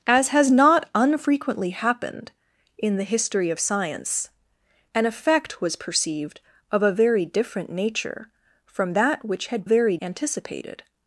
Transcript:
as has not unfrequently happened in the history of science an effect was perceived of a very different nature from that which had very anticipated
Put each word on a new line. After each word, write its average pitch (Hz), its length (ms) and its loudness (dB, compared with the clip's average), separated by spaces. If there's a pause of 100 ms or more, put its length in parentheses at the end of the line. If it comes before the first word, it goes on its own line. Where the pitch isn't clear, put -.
as 254 220 4
has 285 220 4
not 294 440 6
unfrequently 269 720 0
happened - 640 -4 (460)
in 208 200 0
the 196 60 -2
history 190 460 -2
of 160 100 -4
science - 720 -4 (680)
an 226 100 2
effect 302 560 0
was 170 140 -2
perceived 151 680 -6 (300)
of 202 120 2
a 208 80 4
very 220 340 2
different 196 440 -4
nature 214 600 -6 (360)
from 180 280 -2
that 233 300 2
which 196 240 -6
had 185 180 -6
very 226 360 2
anticipated - 840 -8 (220)